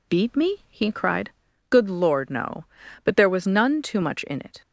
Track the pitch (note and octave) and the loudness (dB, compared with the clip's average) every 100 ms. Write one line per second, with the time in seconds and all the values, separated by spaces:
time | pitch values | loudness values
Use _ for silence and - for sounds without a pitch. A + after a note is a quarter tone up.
0 | _ F3 A#3 C#4 F4 G4+ _ _ G#3+ - | _ 0 0 0 -2 -4 _ _ -4 -2
1 | F#3 F3 G#3 _ _ _ _ B3+ G3+ F3 | -2 -2 -6 _ _ _ _ 4 4 0
2 | F3 C#3 C3+ C3 - - - _ - - | 2 0 -2 -6 -6 -10 -16 _ -20 -20
3 | - - G3 F#3 F#3 G3 B3 D4+ C#4+ G#3 | -2 4 4 2 0 2 2 0 -4 -4
4 | D#3+ - - D3+ - - _ | -2 -4 -8 -10 -10 -20 _